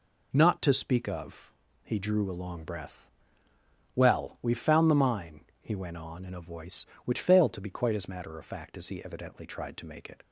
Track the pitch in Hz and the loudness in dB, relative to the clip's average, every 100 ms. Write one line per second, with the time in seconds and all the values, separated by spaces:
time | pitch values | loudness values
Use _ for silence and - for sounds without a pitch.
0 | _ _ _ 135 165 - - 131 - 127 | _ _ _ 6 6 6 2 2 2 0
1 | 107 82 73 - - _ _ _ _ 107 | 0 -6 -8 -16 -20 _ _ _ _ -4
2 | 101 107 98 90 90 82 80 85 - - | 0 0 0 -4 -6 -8 -8 -8 -10 -16
3 | _ _ _ _ _ _ _ _ _ - | _ _ _ _ _ _ _ _ _ 2
4 | 127 - 69 - 120 117 - 156 165 147 | 4 4 -4 -6 -2 0 4 6 6 4
5 | 135 107 85 78 _ _ - 98 90 85 | 4 0 -6 -16 _ _ -6 -4 -4 -8
6 | 82 85 92 90 85 85 82 - - - | -10 -10 -10 -10 -10 -12 -6 -6 -6 -10
7 | - 123 - 185 131 - 98 - 120 107 | -4 -2 6 6 6 0 -10 -2 0 0
8 | - 92 - 80 - 87 80 - - 92 | -4 -8 -8 -12 -10 -12 -10 -10 -8 -8
9 | 90 85 - - 85 - 71 71 80 76 | -8 -10 -10 -12 -12 -8 -8 -8 -12 -14
10 | - - - | -16 -20 -20